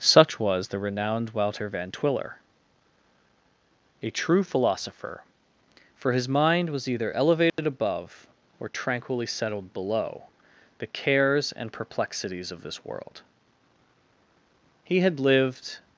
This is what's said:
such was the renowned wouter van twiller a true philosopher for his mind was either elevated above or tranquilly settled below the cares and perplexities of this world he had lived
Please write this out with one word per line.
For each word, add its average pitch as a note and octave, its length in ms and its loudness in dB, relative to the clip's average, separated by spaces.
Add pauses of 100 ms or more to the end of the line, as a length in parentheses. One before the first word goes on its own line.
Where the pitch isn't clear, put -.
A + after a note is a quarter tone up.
such - 360 8
was F#2 300 0
the G2+ 100 -4
renowned G#2+ 560 -4
wouter G#2 340 -2
van F#2 220 -8
twiller - 460 -2 (1600)
a A2+ 80 -4
true F3 320 2
philosopher - 800 -2 (760)
for B2+ 160 0
his B2+ 160 0
mind D#3+ 400 2
was C#3+ 180 -6
either A2+ 300 -2
elevated D#3+ 500 4
above G2+ 460 -2 (480)
or A2 80 -8
tranquilly B2 580 -4
settled G#2 460 -6
below G2+ 500 -2 (560)
the A2+ 80 -6
cares C#3 680 0
and A2+ 160 -10
perplexities F#2 800 -6
of E2 100 -16
this - 220 -12
world - 380 -12 (1600)
he F3+ 160 2
had F3 180 2
lived C3+ 640 2 (160)